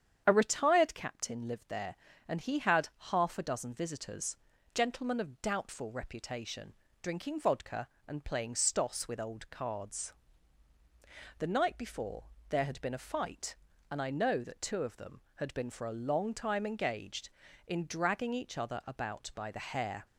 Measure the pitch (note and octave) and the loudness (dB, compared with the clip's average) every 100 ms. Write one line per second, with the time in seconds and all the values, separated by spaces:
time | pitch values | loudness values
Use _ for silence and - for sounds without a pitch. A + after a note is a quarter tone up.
0 | _ _ - G3+ G#3+ - C#4+ F4 D#4 - | _ _ 8 8 6 4 8 8 6 2
1 | - - - A#2 A#2 A#2+ _ G#2+ G2+ - | -8 -6 -6 -4 -4 -6 _ -4 -4 -8
2 | - - - E3 - C#4+ G#3 E3+ D#3 _ | -20 -20 -4 -4 0 0 6 4 4 _
3 | - F#3 F3 - D#3+ B2 B2 B2 E3 D3+ | 0 4 4 0 -2 -2 -4 -4 -4 -4
4 | - G#2+ - - _ _ _ - A#3+ - | -8 -6 -6 -8 _ _ _ 0 2 2
5 | B3 A#3+ E3+ B2 G#3+ G3+ - - A2+ B2 | -2 0 -2 -4 -2 -2 -2 -8 -6 -6
6 | - A#2 - B2 A2+ - G2+ - _ _ | -6 -10 -6 -6 -6 -10 -12 -18 _ _
7 | F3 E3+ C#4 D#4 - C3+ - A2+ B2 _ | -6 -4 -4 2 4 4 -2 -8 -8 _
8 | - D3 - B2+ A#2 A#2+ - - B2+ - | -8 -8 -2 -2 -2 2 2 4 0 -2
9 | - A2+ A2+ A2 - - B2 G#2+ G2+ - | -6 -4 -6 -8 -12 -6 -4 -4 -6 -8
10 | - - _ _ _ _ - _ _ _ | -8 -12 _ _ _ _ -20 _ _ _
11 | - - - - D#3+ A3 F4 - A#3+ - | -20 -18 -18 -4 2 4 4 2 -8 -4
12 | G#2+ - - - - C#3+ C#3 B2+ B2+ B2+ | -4 -6 -12 -20 0 2 2 0 -4 -4
13 | - D#4 G#3 - - - - _ _ C#3+ | -2 -2 -2 -4 -10 -10 -20 _ _ -4
14 | C3+ C#3+ A#3+ E3+ A#2+ - - G3+ B2+ - | -2 2 4 4 -2 -8 -4 -2 -2 -4
15 | G2 - _ - C#3 - B2 - A#2 A2+ | -12 -14 _ -6 -4 -2 -4 -4 -4 -2
16 | B2 D3 G#3+ A3 A3+ G3+ G#3 A3 D#3 G#2+ | 2 2 2 -2 0 0 0 0 0 0
17 | G2+ - - _ - - - F3 D#3+ D#3+ | -6 -10 -10 _ -20 -20 -2 -2 0 2
18 | F3 G#3 A#3+ B3 - - A#2 B2 - C3 | 2 2 0 -2 -4 -4 -2 -4 -6 -4
19 | A2+ G#2+ - - G#2+ G#2 - C3+ A2 G2+ | -4 -4 -8 -6 -6 -6 -4 -2 -2 -4
20 | - | -10